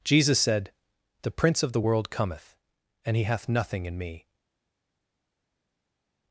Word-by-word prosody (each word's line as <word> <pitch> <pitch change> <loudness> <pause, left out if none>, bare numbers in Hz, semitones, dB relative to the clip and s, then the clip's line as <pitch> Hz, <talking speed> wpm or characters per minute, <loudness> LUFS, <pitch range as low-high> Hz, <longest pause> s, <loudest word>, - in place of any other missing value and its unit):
Jesus 145 -2 +6
said 105 -5 +2 0.5
"the - - -4
prince 165 -1 +3
of 140 -6 -1
the 115 - +1
world 110 -1 +1
cometh: 105 -5 -5 0.5
and 115 -1 0
he 115 - +1
hath 115 0 -3
nothing 105 -6 -2
in 90 0 -8
Me." 85 -2 -10
110 Hz, 135 wpm, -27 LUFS, 100-120 Hz, 0.5 s, Jesus